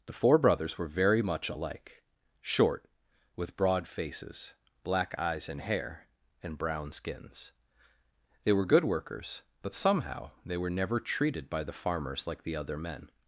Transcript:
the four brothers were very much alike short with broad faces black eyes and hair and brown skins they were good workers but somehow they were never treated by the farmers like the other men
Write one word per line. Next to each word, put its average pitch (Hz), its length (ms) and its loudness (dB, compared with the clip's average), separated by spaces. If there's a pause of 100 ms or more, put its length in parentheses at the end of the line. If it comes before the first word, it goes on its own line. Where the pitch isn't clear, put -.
the - 60 -12
four 135 240 6
brothers 87 400 4
were 85 100 -4
very 95 340 4
much 90 280 -2
alike - 540 -8 (380)
short - 460 2 (480)
with 87 200 -6
broad 92 320 4
faces - 680 -8 (300)
black 92 340 0
eyes 80 300 -2
and 76 140 -6
hair 92 460 -4 (360)
and 80 140 -6
brown 78 340 -2
skins - 640 -8 (920)
they 107 100 4
were 98 120 4
good 170 200 6
workers 80 560 -4 (200)
but - 120 -6
somehow 113 580 0 (140)
they 90 120 -4
were 90 120 -2
never 95 300 0
treated 113 500 -2
by 80 140 -2
the 78 100 -6
farmers 76 520 -2
like 82 180 -6
the 80 120 -2
other 76 220 -4
men 80 340 -8 (160)